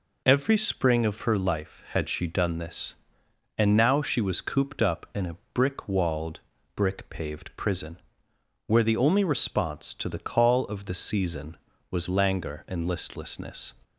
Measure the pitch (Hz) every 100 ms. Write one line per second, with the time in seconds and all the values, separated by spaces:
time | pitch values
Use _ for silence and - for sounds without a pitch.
0 | _ _ 131 143 - 220 - - 131 120
1 | 110 98 - 104 95 78 78 - - 95
2 | 80 - 87 95 87 82 82 - - -
3 | _ _ _ _ _ - 104 104 117 143
4 | 143 - 98 90 - - 139 - 101 85
5 | - 104 90 85 _ - 131 139 - 95
6 | 85 78 80 80 _ _ _ - 98 -
7 | - - 78 76 - - 107 95 78 85
8 | _ _ _ _ _ _ - 113 110 107
9 | 135 196 190 143 - 113 82 76 - -
10 | - - - - 120 123 - 104 101 92
11 | - 104 90 80 76 78 _ _ _ 90
12 | 90 95 98 95 76 73 - 90 85 87
13 | - 78 78 - - - - - _